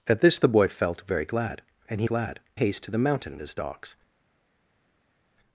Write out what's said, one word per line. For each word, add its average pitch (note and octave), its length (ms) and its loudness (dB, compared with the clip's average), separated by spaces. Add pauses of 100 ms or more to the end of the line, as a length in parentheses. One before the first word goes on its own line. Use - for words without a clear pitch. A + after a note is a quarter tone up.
At A2+ 140 2
this E3+ 180 6
the E3 80 4
boy G#2+ 200 6
felt F2 400 -4
very D#2 180 -2
glad, A2+ 360 -6 (260)
and G#2 140 -4
he A2+ 60 0
glad A#2 360 -2 (140)
haste G#2 300 -2
to - 60 -12
the A2 80 -2
mountain B2 420 -2
his D2+ 160 -10
dogs. - 420 -10 (1600)